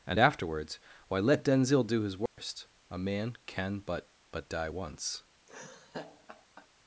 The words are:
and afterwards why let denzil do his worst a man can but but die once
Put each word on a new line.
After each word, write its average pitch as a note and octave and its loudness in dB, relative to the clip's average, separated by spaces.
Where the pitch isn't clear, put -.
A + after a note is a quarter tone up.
and F#2+ 0
afterwards E2+ 2
why F#2+ 0
let C#3 4
denzil C3+ 6
do A2+ 2
his F#2+ -2
worst - -8
a F2+ -6
man G2+ -2
can G2 -4
but F2+ -6
but D#2+ -8
die D#2+ -4
once - -8